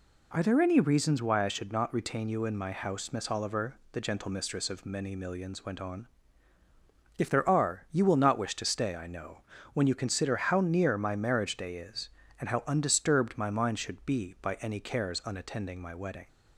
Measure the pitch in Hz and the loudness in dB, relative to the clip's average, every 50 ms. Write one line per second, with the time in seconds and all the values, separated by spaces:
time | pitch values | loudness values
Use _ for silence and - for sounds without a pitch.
0 | _ _ _ _ _ _ - 165 170 214 233 285 349 349 349 277 156 143 147 147 | _ _ _ _ _ _ -2 0 2 4 4 4 4 6 6 6 6 6 4 4
1 | - 156 151 127 117 113 110 107 101 101 - - 107 101 107 110 117 - - 120 | 4 2 2 2 2 2 4 4 2 0 -2 -4 -8 -4 -2 -2 -2 0 -2 -4
2 | 107 - - 113 110 110 110 110 113 110 107 101 95 95 95 - - 101 98 101 | -4 -2 -6 -4 -4 -2 -2 -2 -2 -2 -2 -2 -4 -6 -6 -6 -6 -6 -6 -6
3 | - - - 113 - - 113 107 107 101 107 107 107 123 - - - - - 123 | -6 -6 -6 -6 -4 -2 -2 -2 -2 -2 -2 -2 -2 -4 -8 -14 -20 -10 -8 -6
4 | 107 - 104 101 - 98 95 95 90 - - 95 - - 98 92 - 98 98 98 | -4 -2 -4 -4 -4 -4 -4 -4 -4 -6 -6 -6 -6 -6 -8 -8 -8 -8 -6 -6
5 | 98 98 98 95 95 90 90 90 92 95 95 - - 98 95 90 95 92 90 98 | -6 -6 -6 -6 -6 -6 -6 -6 -8 -8 -10 -10 -10 -10 -8 -8 -8 -8 -8 -10
6 | 117 - _ _ _ _ _ _ _ _ _ _ _ _ - - _ _ _ _ | -12 -16 _ _ _ _ _ _ _ _ _ _ _ _ -20 -20 _ _ _ _
7 | _ _ _ - 123 - - 135 - 180 190 170 120 87 87 - - _ - 165 | _ _ _ -4 0 2 4 4 6 6 6 6 4 2 0 -6 -14 _ 0 4
8 | 196 190 170 135 139 139 123 117 101 - - - - - - - 123 101 87 82 | 6 6 6 8 6 6 6 4 -2 -4 -4 -4 -2 -4 -2 0 -2 -2 -2 -6
9 | 82 87 87 85 78 90 - - _ _ - - - - - 147 143 135 123 - | -8 -10 -10 -10 -12 -14 -16 -20 _ _ -20 -20 -20 -6 2 4 4 4 4 2
10 | 135 117 - - 156 139 123 - - - 180 190 190 170 165 180 180 143 107 101 | 0 -2 0 0 2 2 2 0 2 2 2 2 4 4 4 4 4 4 4 2
11 | 104 104 104 104 104 120 127 117 101 - - - 95 90 87 87 85 98 - - | 0 -2 -2 0 0 2 2 2 0 -2 -4 -8 -8 -8 -8 -10 -12 -10 -10 -10
12 | - - _ - - - - - 135 - 120 120 - - 143 151 147 143 - - | -10 -10 _ -20 -20 -20 -12 -10 -6 -4 -4 -2 -2 0 0 0 2 2 0 2
13 | - 165 151 135 123 110 - - 107 104 101 110 117 117 110 - - - 90 - | 4 4 4 4 2 0 -2 -4 -4 -2 0 0 0 0 0 -4 -6 -8 -10 -8
14 | - - 139 123 95 90 95 _ - 95 95 - - 110 107 101 - - - 123 | -4 -2 -2 -2 -2 -6 -10 _ -4 -4 -4 -4 -6 -6 -6 -6 -6 -4 -2 -2
15 | 104 90 87 - - 113 101 92 - - - 117 101 92 90 90 90 85 85 85 | -2 -2 -4 -6 -6 -6 -8 -8 -8 -8 -6 -6 -6 -6 -8 -10 -10 -10 -10 -8
16 | 98 95 90 87 87 _ _ _ _ _ _ | -8 -8 -8 -10 -16 _ _ _ _ _ _